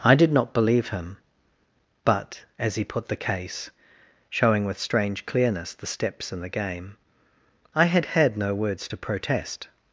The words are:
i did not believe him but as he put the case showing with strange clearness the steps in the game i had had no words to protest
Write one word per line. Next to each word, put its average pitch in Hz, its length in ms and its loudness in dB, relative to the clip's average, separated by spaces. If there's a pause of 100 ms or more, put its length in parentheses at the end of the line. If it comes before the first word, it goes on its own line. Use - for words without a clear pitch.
i 123 120 10
did 156 180 6
not 127 200 2
believe 113 360 2
him 90 280 -8 (880)
but - 400 0 (120)
as 113 160 -2
he 107 100 -4
put - 240 -6
the - 140 -4
case 95 480 -6 (600)
showing 107 340 2
with 95 140 -6
strange 104 480 -2
clearness 113 480 -2
the - 100 -14
steps - 480 -6
in 92 60 -8
the 90 100 -8
game 95 460 -6 (800)
i 160 100 6
had 175 220 2
had 139 280 2
no 101 200 0
words 101 320 -2
to - 100 -10
protest - 680 -6 (260)